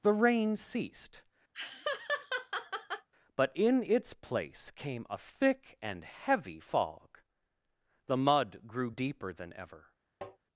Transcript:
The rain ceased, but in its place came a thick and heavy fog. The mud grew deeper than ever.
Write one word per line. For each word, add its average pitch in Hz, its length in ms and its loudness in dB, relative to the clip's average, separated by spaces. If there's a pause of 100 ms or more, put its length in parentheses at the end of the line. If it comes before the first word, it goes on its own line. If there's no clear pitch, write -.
The 208 120 6
rain 220 420 4
ceased, - 680 -8 (2250)
but 131 180 2
in 233 300 4
its - 300 0
place - 580 -6
came 127 380 -8
a 101 80 -6
thick - 640 0
and 90 240 -6
heavy 117 560 -2
fog. - 580 -2 (880)
The 131 100 2
mud 131 500 4
grew 120 240 -4
deeper 117 440 -4
than 87 220 -12
ever. 82 340 -16 (680)